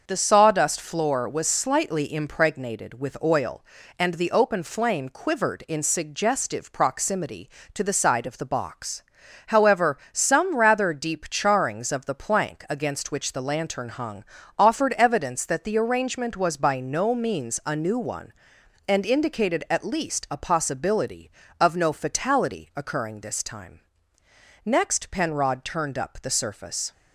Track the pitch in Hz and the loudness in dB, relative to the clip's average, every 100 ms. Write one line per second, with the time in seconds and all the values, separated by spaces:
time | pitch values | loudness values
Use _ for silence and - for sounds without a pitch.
0 | - 190 - 208 214 214 180 - - 165 | -6 -4 6 8 8 6 2 0 -4 -2
1 | 151 131 117 147 156 - 262 285 330 160 | 0 0 0 -2 -2 -2 2 0 2 -2
2 | 143 151 147 - 160 135 127 107 98 117 | -2 -4 -6 2 2 2 -8 -8 -10 -8
3 | 135 - 160 160 113 65 _ - - - | -8 -2 2 2 0 -8 _ -20 -20 -2
4 | 180 165 175 202 254 202 160 - 233 170 | -2 0 0 2 2 0 -6 -2 0 -2
5 | 131 - - 311 151 87 - 156 147 - | -6 -6 -4 -2 -2 -4 -6 -4 -2 -2
6 | 151 143 208 262 - 131 - - 143 - | -4 -2 -2 0 -4 -6 -8 0 0 0
7 | - 190 160 92 - - - - 196 185 | -4 -2 -4 -10 -16 -20 -16 -4 -2 2
8 | 165 120 123 - 135 131 87 - - - | 2 2 -2 -8 -4 -4 -4 -10 -12 -12
9 | _ _ - - - 220 208 190 165 135 | _ _ -20 -20 2 6 6 6 4 0
10 | - - - 277 381 277 220 214 196 147 | -8 -4 2 4 2 4 6 6 2 -2
11 | 160 156 - - 208 202 143 107 123 139 | -6 -6 -6 0 4 4 2 -2 -4 -4
12 | - 135 - 214 151 - - 151 147 139 | -4 -8 0 0 0 -8 -8 -4 -4 -4
13 | - 143 - 139 131 151 160 - 120 - | -6 -6 -6 -6 -4 -4 -4 -8 -10 -8
14 | 117 101 - - - - 208 226 269 - | -8 -10 -16 -20 -12 4 4 6 -2 4
15 | 233 226 127 123 - 165 220 214 226 247 | 4 4 -2 -6 -4 -4 0 -2 0 0
16 | 254 - 240 185 180 143 147 131 131 147 | -2 -4 -6 -2 -2 2 0 0 -4 -2
17 | 214 247 226 185 117 - 147 151 165 247 | 0 0 -2 -2 -4 -6 -4 -2 -2 -2
18 | 160 85 90 _ _ _ _ _ - 202 | -4 -8 -12 _ _ _ _ _ 0 0
19 | 196 269 302 - 196 165 - 165 175 311 | 2 0 0 0 0 0 -2 -4 -2 -4
20 | 247 - - 147 - 165 - 135 175 214 | -4 -6 -8 -10 0 0 0 -2 0 0
21 | 117 87 80 _ - _ 170 170 160 147 | -2 -8 -20 _ -20 _ 2 4 0 0
22 | 151 - 247 277 160 85 80 - - 147 | -4 -4 0 2 0 -4 -12 -12 -6 -4
23 | 110 107 104 - - 110 90 80 _ _ | -4 -8 -10 -8 -8 -12 -16 -20 _ _
24 | _ _ _ _ _ _ 214 285 392 - | _ _ _ _ _ _ -2 0 0 -4
25 | - 190 165 147 135 131 - 160 147 127 | -4 -2 -2 2 0 0 -4 -6 -4 -6
26 | - - 131 - 117 - 87 - - _ | -8 -10 -4 -2 -4 -8 -10 -8 -8 _
27 | _ | _